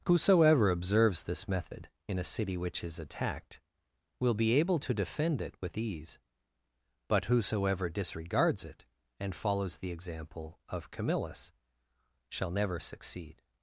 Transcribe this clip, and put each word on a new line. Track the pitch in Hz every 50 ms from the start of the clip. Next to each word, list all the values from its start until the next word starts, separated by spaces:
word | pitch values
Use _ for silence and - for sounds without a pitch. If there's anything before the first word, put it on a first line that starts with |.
| _
Whosoever | - 175 165 - - 190 175 160 151 156 131 107 95
observes | 90 87 87 92 101 110 113 110 90 - -
this | - 87 - -
method | - 95 92 82 - - 85 85 - _ _ _
in | - 95
a | 92 90
city | - - - 107 95 92
which | 87 90 90 - - -
is | 85 80 82
attacked, | 80 76 - - 131 110 76 78 _ _ - - _ _ _ _ _ _ _ _ _ _ _ _
will | 127 123 113
be | 104 113 110 117
able | 143 170 180 185
to | 147 - - 113
defend | 101 92 - - - 151 170 156 101
it | 87 - - _
with | - 87 -
ease; | 107 117 113 90 78 78 - - _ _ _ _ _ _ _ _ _ _ _ _ _ _ _ _ _ _
but | _ 107 98 -
whosoever | - 123 120 107 - 117 104 98 98 98 87 92 87
disregards | 85 98 90 - - 82 80 87 104 117 151 175 - - -
it, | 78 - _ - _ _ _ _ _ _ _
and | 98 98 95
follows | - - 110 101 98 98 92 - -
the | - 92
example | 87 82 87 90 82 80 78 - - 82 80 80 - _ _ -
of | - 87 - -
Camillus, | - - 104 127 180 151 90 80 73 - - - _ _ _ _ _ _ _ _ _ _ _ _ _ _ _ _
shall | - - 98 87
never | 90 101 104 95 90 87
succeed. | - - - - - - - 90 82 78 - _ _ _ _ _